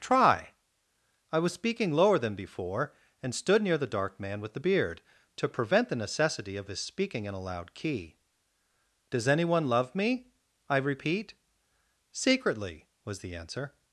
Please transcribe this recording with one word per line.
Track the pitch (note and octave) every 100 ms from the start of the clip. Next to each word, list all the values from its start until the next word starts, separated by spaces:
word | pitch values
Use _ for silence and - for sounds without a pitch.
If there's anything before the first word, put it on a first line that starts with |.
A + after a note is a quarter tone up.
"Try." | - C4 G3+ E2+ - _ _ _ _ _ _ _ _
I | D#3+
was | F3
speaking | - A#3 A#3 G#3
lower | D3 G3+ F3+
than | A2
before, | G2+ F#2 - F2+ G2+ C#3+ _ _ _
and | -
stood | - - G#3+
near | G3+ D#3+
the | C3
dark | G#2 F#2+ -
man | G2 G#2
with | G#2+
the | -
beard, | F3+ F#3+ G2 E2+ _ _ _ -
to | D3
prevent | - A2 G3 B3
the | C3
necessity | G#2 - D#3 - G2 G2
of | G2
his | F#2
speaking | - - G3 A#2+ G#2
in |
a | G2
loud | F#2 F2+ E2+
key. | - D#3+ B2 E2 _ _ _ _ _ _ _ _ _ _
"Does | B2+ A2+
anyone | D3 E3+ E3+ C#3+
love | A#2+ B2+
me?" | F#3 G#3+ B3+ - _ _ _ _
I | C#3
repeat. | C#3 C#3 D3+ F#3+ A3+ - _ _ _ _ _ _ _
"Secretly," | - C4 C4 G3+ A#2 G2 D#2 _ _
was | - G2
the | F#2+
answer. | E2+ E2 B2 C#3 _ _